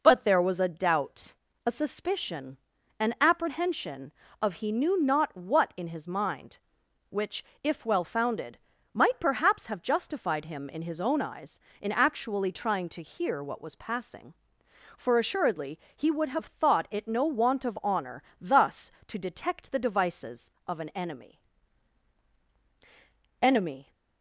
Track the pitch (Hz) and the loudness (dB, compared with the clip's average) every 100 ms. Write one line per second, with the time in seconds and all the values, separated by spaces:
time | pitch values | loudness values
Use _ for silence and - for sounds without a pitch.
0 | 320 247 214 185 180 180 185 160 180 160 | 8 8 6 4 4 2 0 2 2 2
1 | 139 - - _ _ _ - - 294 - | 0 -10 -16 _ _ _ -4 -2 -4 -2
2 | 339 196 - 156 131 139 _ _ _ _ | -4 -4 -4 -8 -10 -16 _ _ _ _
3 | 220 - 302 349 330 277 359 - 170 131 | -2 2 2 2 -2 -2 -2 -2 -6 -8
4 | 135 _ - _ 214 170 214 220 311 392 | -12 _ -20 _ -4 -2 -2 0 0 2
5 | 269 285 302 - 180 302 - - 165 165 | 2 2 0 -4 0 2 2 -4 -8 -8
6 | 160 185 202 143 120 - _ _ _ _ | -6 -4 -4 -6 -12 -20 _ _ _ _
7 | _ 202 208 - - _ 294 294 226 196 | _ -6 -4 -8 -12 _ -4 -2 0 0
8 | 170 226 240 208 123 - _ _ _ - | 0 0 0 -2 -6 -14 _ _ _ 2
9 | 339 - - 233 330 415 - 196 - 330 | 2 4 -2 2 2 2 -4 -6 0 -2
10 | - 311 175 156 156 147 139 160 165 160 | -2 -6 -2 -4 -4 -10 -8 -8 -8 -4
11 | 202 294 147 131 147 - _ - 202 - | 0 0 -2 -6 -12 -14 _ -8 -4 2
12 | 277 - - 202 190 160 226 196 175 - | 0 0 -6 -2 -2 -2 -2 -2 -4 -10
13 | 156 - 339 147 143 - 160 - - 240 | -16 -6 -4 -4 -6 -8 -10 -12 -8 -6
14 | 208 - 120 _ _ _ _ _ - - | -6 -12 -18 _ _ _ _ _ -20 -6
15 | - 240 226 392 294 165 139 156 _ _ | 2 2 2 2 2 2 -6 -10 _ _
16 | 311 302 302 285 - _ 311 180 160 208 | 0 2 -2 -2 -8 _ 4 4 2 -6
17 | 214 226 311 233 240 262 247 196 202 185 | -2 0 0 2 2 2 -2 -4 -2 -2
18 | 127 123 _ _ 180 262 151 - - _ | -2 -12 _ _ 4 6 6 0 -10 _
19 | - 202 180 - - - - 262 233 196 | -12 -8 -8 -4 -6 -6 -4 -2 0 0
20 | 180 - 117 120 - _ - 165 156 190 | 0 -2 -10 -10 -12 _ -8 -8 -6 -6
21 | 175 131 117 _ _ _ _ _ _ _ | -6 -8 -14 _ _ _ _ _ _ _
22 | _ _ _ _ _ _ _ _ _ - | _ _ _ _ _ _ _ _ _ -20
23 | _ _ _ _ 254 254 175 135 - _ | _ _ _ _ 4 4 2 -6 -16 _
24 | _ _ | _ _